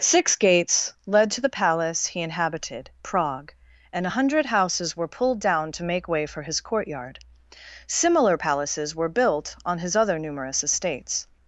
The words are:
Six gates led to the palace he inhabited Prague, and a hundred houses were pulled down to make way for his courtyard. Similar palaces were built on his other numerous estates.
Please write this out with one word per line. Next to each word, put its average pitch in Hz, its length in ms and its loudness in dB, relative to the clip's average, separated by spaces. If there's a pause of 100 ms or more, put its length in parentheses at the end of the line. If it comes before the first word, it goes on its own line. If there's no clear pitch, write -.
Six - 320 4
gates - 580 2 (120)
led 208 240 4
to 240 120 -4
the 269 80 0
palace 165 580 0
he 175 140 -6
inhabited 160 680 -6 (140)
Prague, 147 500 -2 (400)
and 180 140 -2
a - 20 -2
hundred 269 380 2
houses 185 500 0
were 170 140 -4
pulled 247 320 0
down 160 320 2
to 175 100 -8
make 175 240 -2
way 156 180 0
for 151 160 -10
his 151 200 -6
courtyard. 147 580 -6 (680)
Similar 294 520 4
palaces 151 580 -2
were 165 140 -2
built 170 560 0
on 175 140 -2
his 180 180 -2
other 208 200 2
numerous 143 460 -6
estates. - 640 -4 (200)